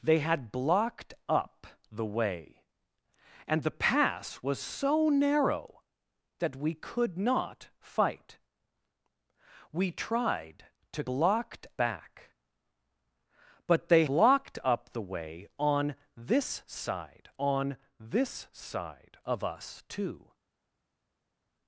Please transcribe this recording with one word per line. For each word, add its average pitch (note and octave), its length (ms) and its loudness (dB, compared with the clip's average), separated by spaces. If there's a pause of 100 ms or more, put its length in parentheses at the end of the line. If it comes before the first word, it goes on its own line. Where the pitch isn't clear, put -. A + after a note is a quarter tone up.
They D#3+ 160 6
had D3 320 0
blocked F3 600 0 (160)
up - 380 -2 (240)
the A2+ 140 -2
way; G#2 600 -2 (840)
and D#3 160 0
the D3 80 0
pass G3+ 720 0
was C3+ 180 -2
so D#4 500 2
narrow C#4 760 2 (560)
that C3+ 160 -2
we D3 180 -2
could G3 440 -4
not F#3 520 -2 (100)
fight. - 580 -2 (1300)
We F3+ 200 0
tried G#2+ 760 -4 (260)
to D3 120 -6
blocked E3 720 0
back; - 560 -4 (1400)
but - 220 2
they E3 160 8
blocked G3+ 580 4
up B2 280 0
the A#2 120 -4
way F2 460 -6 (100)
on C#3+ 380 2 (200)
this C3+ 500 -2
side - 720 -8
on C#3 400 0 (220)
this D#3+ 520 -2
side - 720 -10
of A2+ 180 -2
us - 460 -6
too. C#3 440 -6 (1300)